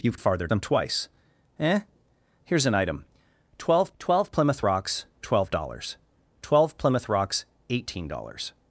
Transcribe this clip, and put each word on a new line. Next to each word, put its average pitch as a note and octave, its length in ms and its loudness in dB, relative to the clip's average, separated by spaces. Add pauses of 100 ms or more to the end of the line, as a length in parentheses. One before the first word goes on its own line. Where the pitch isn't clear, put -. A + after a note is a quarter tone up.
You've A#2 180 0
farther F2+ 300 0
them G#2 100 2
twice." - 500 -2 (500)
"Eh?" F3 220 0 (600)
"Here's D3+ 220 0
an A#2 100 4
item: E2 300 0 (520)
'Twelve F3 420 2
twelve F#3+ 340 0
Plymouth D3 320 2
Rocks, F#2+ 460 0 (140)
twelve G2 300 0
dollars: C2+ 460 -6 (440)
'Twelve D3+ 360 4
Plymouth B2+ 300 0
Rocks, G2 380 0 (240)
eighteen A#2+ 380 -6
dollars.'" A1+ 440 -10 (180)